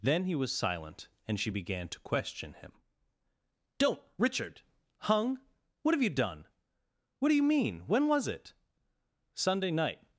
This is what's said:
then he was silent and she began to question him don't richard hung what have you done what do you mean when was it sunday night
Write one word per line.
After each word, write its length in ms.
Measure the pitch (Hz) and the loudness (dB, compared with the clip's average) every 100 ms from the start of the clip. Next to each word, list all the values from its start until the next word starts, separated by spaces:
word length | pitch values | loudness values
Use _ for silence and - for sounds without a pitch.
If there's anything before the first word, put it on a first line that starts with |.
then 240 | 107 165 | 2 2
he 100 | 185 | 2
was 160 | 156 131 | 0 -2
silent 580 | - 98 87 78 - - _ - | -2 -2 -2 -6 -14 -20 _ -4
and 120 | 104 | -2
she 100 | 110 | -2
began 400 | 98 87 92 87 | -4 -4 -6 -6
to 100 | - | -10
question 540 | - 143 - - 76 | -4 -4 -4 -12 -14
him 180 | - - _ _ _ _ _ _ _ _ _ _ _ | -14 -20 _ _ _ _ _ _ _ _ _ _ _
don't 240 | 277 170 _ - | 0 0 _ 0
richard 440 | 247 - 92 - _ _ _ _ | 0 0 -6 -10 _ _ _ _
hung 420 | - 214 240 262 _ _ _ _ | 0 2 2 -2 _ _ _ _
what 120 | 302 | 0
have 80 | 320 | 2
you 80 | 226 | 2
done 360 | 131 107 78 - _ _ _ _ _ _ _ | 2 -2 -4 -16 _ _ _ _ _ _ _
what 100 | 294 | 2
do 60 | 294 | 4
you 80 | |
mean 380 | 285 302 151 85 92 | 4 4 2 -2 0
when 200 | 226 294 | 2 4
was 200 | 294 170 | 2 0
it 260 | 87 - _ _ _ _ _ _ _ _ | -6 -12 _ _ _ _ _ _ _ _
sunday 380 | - 190 190 185 | -4 0 0 0
night 280 | 160 147 80 _ | 0 0 -4 _